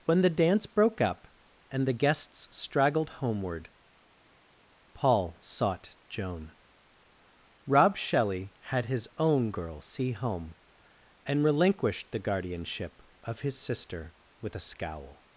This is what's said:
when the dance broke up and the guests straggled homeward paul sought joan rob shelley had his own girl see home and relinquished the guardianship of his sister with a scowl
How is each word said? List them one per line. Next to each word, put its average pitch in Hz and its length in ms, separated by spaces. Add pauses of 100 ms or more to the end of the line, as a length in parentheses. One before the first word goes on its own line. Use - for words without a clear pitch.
when 180 180
the 180 80
dance 170 340
broke 220 340
up 95 280 (420)
and 131 180
the 131 60
guests 143 560
straggled 147 720
homeward 95 480 (1300)
paul 104 460
sought - 540 (140)
joan 85 440 (1120)
rob 151 320
shelley 98 640
had 123 260
his 120 200 (120)
own 143 320
girl 82 320
see 127 320
home 92 420 (720)
and 143 160
relinquished 151 680
the 113 60
guardianship 90 840 (220)
of 113 160
his 139 180
sister 85 540 (280)
with 107 140
a 95 60
scowl 76 640 (120)